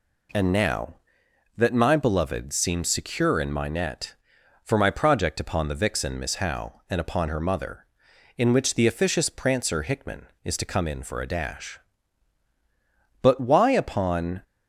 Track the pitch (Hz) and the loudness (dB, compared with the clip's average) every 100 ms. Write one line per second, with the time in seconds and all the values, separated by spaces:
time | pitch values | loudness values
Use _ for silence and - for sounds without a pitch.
0 | _ _ _ 104 92 98 95 55 57 - | _ _ _ 0 2 2 2 -2 -8 -16
1 | _ _ _ _ _ - 117 120 120 156 | _ _ _ _ _ 0 2 4 4 4
2 | 131 95 76 60 64 - - 87 82 - | 4 2 0 -4 -6 -4 -2 -2 -2 -4
3 | - - 165 95 71 73 71 78 85 62 | -6 -2 0 0 0 -2 -4 -4 -4 -6
4 | - - _ _ _ _ - 107 101 - | -14 -16 _ _ _ _ -2 4 4 4
5 | 156 135 85 - 82 82 76 73 107 - | 2 4 0 -2 -4 -2 -2 0 -2 0
6 | 73 65 65 - 92 64 55 _ _ 90 | -4 -6 -6 -4 -4 -4 -8 _ _ -4
7 | 80 92 80 78 85 95 - - _ _ | -2 -2 -2 -2 -2 -2 -6 -12 _ _
8 | _ _ _ - 120 123 - - 113 - | _ _ _ 0 2 4 2 2 2 2
9 | 190 - 160 - 127 127 - 80 71 139 | 0 0 -2 -2 -2 0 -2 -4 -4 -6
10 | - - - _ - - - 101 82 69 | -8 -14 -16 _ -8 -6 -4 -2 -2 -6
11 | - 62 65 85 69 - - - _ _ | -8 -8 -4 -4 -6 -10 -16 -18 _ _
12 | _ _ _ _ _ _ _ _ _ _ | _ _ _ _ _ _ _ _ _ _
13 | _ _ 127 131 120 156 247 240 - - | _ _ 4 4 4 4 6 2 0 -2
14 | 92 85 85 92 _ _ | 0 0 -2 -6 _ _